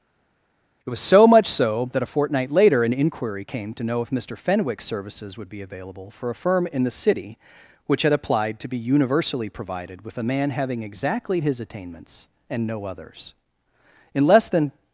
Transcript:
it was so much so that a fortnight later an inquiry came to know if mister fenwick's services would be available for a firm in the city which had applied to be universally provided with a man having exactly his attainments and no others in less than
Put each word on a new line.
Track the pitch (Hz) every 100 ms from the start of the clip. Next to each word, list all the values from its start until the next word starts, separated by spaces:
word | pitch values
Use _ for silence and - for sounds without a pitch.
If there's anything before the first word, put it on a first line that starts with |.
| _ _ _ _ _ _ _ _
it | -
was | 120
so | - 190 226
much | 226 -
so | - 117 110 127
that | 131
a | 123
fortnight | 147 143 143 127
later | 156 208 131
an | 117
inquiry | 127 156 - 117 98
came | 98 123 104
to | 113
know | 113 120
if | 117
mister | 127 - 113
fenwick's | - 208 151 107
services | - 107 98 - 104 104
would | 95
be | 104
available | 95 95 92 95 98
for | - 123
a |
firm | 113 180 185 175
in | 135
the | 127
city | - 220 117 95 117 _ - - _ -
which | 139
had | 156
applied | 147 - 117 107 107
to | 131
be | 123
universally | 113 147 123 127 - 131 107
provided | - 101 90 90 92
with | 104 123
a |
man | 113 135 143
having | 131 131 120
exactly | 107 101 139 226 - 180
his | 147 120
attainments | 110 110 87 85 - - - _ _
and | 123 113
no | 110
others | 98 85 80 - - _ _ _ _ _ _ _ _
in | 139 147
less | 214 -
than | 175 147 _ _